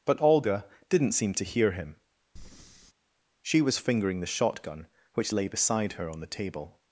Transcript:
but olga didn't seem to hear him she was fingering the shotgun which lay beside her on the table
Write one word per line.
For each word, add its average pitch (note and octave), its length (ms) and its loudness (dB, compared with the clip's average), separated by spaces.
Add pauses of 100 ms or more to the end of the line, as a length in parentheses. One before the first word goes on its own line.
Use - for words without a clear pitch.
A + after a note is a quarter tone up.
but C#3+ 180 0
olga C#3 440 4 (240)
didn't D3 220 4
seem G2+ 240 0
to - 80 -2
hear G#2+ 280 2
him E2 260 -10 (1400)
she D#3+ 200 2
was C3+ 160 2
fingering G2 420 0
the F2 60 -4
shotgun D#2+ 640 -4 (260)
which A2 200 -2
lay G2 160 0
beside G#2+ 460 -2
her F2 160 -8
on D#2+ 120 -10
the D#2+ 60 -10
table D#2 520 -10 (120)